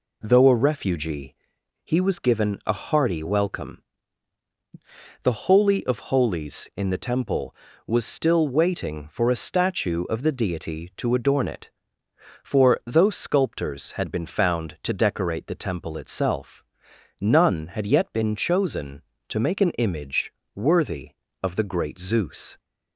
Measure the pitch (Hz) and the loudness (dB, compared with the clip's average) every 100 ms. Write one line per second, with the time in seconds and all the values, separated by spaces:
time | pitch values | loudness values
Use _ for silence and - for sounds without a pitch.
0 | _ _ 107 123 135 120 139 147 95 85 | _ _ 4 6 8 6 2 0 -2 -2
1 | 80 73 69 _ _ _ _ _ - 170 | -4 -6 -8 _ _ _ _ _ -2 0
2 | 185 180 123 110 104 101 - 101 - 151 | 0 0 0 2 0 -2 -4 -4 0 2
3 | 127 82 80 101 101 - 67 64 _ _ | 2 -2 0 0 0 -4 -10 -12 _ _
4 | _ _ _ _ _ _ _ - _ - | _ _ _ _ _ _ _ -20 _ -20
5 | - - 123 113 - 196 202 196 - 120 | -20 -4 -2 -2 4 6 6 2 0 -4
6 | - 135 123 85 76 - - - 98 92 | -2 0 2 0 -2 -4 -4 -4 -2 -2
7 | - 123 117 82 67 _ - - - 117 | -2 -2 -2 -4 -4 _ -20 -20 -2 0
8 | - - 160 170 151 131 175 180 80 76 | 0 0 2 2 2 2 0 -2 -6 -6
9 | 76 - 120 120 - 180 185 180 180 85 | -10 -2 0 2 0 0 0 -2 -2 -2
10 | - 113 147 127 104 82 - 80 85 - | -2 -2 -2 0 -2 -2 -6 -8 -10 -6
11 | 120 123 127 143 95 - - _ _ _ | 0 0 2 0 -2 -6 -16 _ _ _
12 | _ _ - - - 139 131 117 - 139 | _ _ -20 -20 0 4 6 4 2 2
13 | 202 - - 143 131 - 82 71 - - | 2 0 0 0 0 -2 -6 -2 -2 -2
14 | 87 87 82 - 92 85 80 - - 98 | -4 -4 -4 0 2 0 -4 -8 -6 0
15 | 107 - 90 82 - 90 104 90 85 78 | 0 2 -2 -4 -6 -6 -4 -4 -6 -8
16 | 73 - 135 76 - - _ _ _ - | -6 -2 -2 -2 -6 -20 _ _ _ -20
17 | _ _ 101 147 170 85 78 110 101 143 | _ _ 2 4 4 0 -6 -6 2 2
18 | 196 113 110 107 - 180 185 85 71 71 | 2 -2 -2 -2 -2 0 0 -4 -6 -12
19 | _ _ _ 107 131 196 180 - 113 82 | _ _ _ -2 -2 2 0 2 -2 -2
20 | 71 - - _ _ - 120 175 117 76 | -4 -6 -8 _ _ -4 2 2 0 -6
21 | 69 _ _ _ 92 92 101 90 76 - | -8 _ _ _ -4 -2 -2 -2 -2 -4
22 | 90 113 85 - - - _ _ _ | 0 0 0 -6 -10 -10 _ _ _